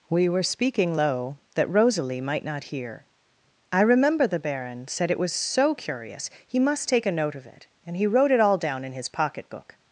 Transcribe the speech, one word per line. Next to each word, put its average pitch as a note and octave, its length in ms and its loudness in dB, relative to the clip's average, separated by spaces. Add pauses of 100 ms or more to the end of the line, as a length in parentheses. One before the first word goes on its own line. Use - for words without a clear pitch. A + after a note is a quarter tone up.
We F3 200 2
were F3+ 140 0
speaking F#3 540 0
low, C#3+ 420 -2 (180)
that D#3 140 0
Rosalie F3 520 2
might C#3+ 240 -4
not C#3+ 200 -6
hear. B2 400 -10 (680)
I F#3 100 4
remember C4 460 4
the F3 120 -2
Baron B2+ 480 -6
said E3+ 220 -2
it - 100 0
was F3 120 0
so D4 420 0
curious A#2 560 -10 (160)
he B3+ 140 -2
must C#4 280 0
take A#3 180 2
a F#3+ 60 2
note D3+ 240 -2
of B2+ 100 -14
it, - 220 -20 (180)
and E3+ 100 -8
he G3+ 100 2
wrote C4 260 4
it B3 80 4
all G3+ 180 4
down C3+ 260 -4
in C3 100 -8
his C3 160 -8
pocket - 400 -4
book. - 280 -16 (140)